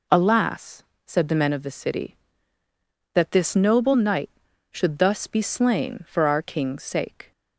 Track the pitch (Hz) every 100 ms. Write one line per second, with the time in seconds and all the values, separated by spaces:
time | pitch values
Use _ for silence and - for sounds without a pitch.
0 | _ 180 185 226 - - - - _ _
1 | _ - 151 156 143 143 139 - - -
2 | - _ _ _ _ _ _ _ _ _
3 | _ 180 165 190 170 190 202 233 240 262
4 | 208 175 - _ _ _ _ - 170 147
5 | 185 208 - 220 208 - 247 196 - -
6 | 165 - 151 147 - 160 135 143 - 165
7 | - _ - _ _